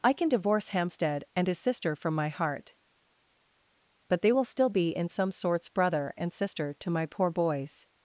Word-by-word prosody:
I 245 - +7
can 335 +3 +1
divorce 210 - +2
Hampstead 175 -6 -1
and 180 0 +2
his 180 -2 0
sister 175 -9 0
from 160 +1 -2
my 150 -1 0
heart; 150 -2 -4 1.3
but 180 -2 +1
they 215 - +6
will 265 +2 +4
still 260 +1 +2
be 175 -4 +2
in 170 +1 -2
some 190 +1 -1
sorts 175 -2 -1
brother 170 -7 +1
and 175 +1 -4
sister 160 -8 -3
to 145 - -7
my 165 -1 0
poor 180 +3 0
boys. 155 -5 -2
175 Hz, 185 wpm, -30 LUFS, 160-200 Hz, 1.3 s, I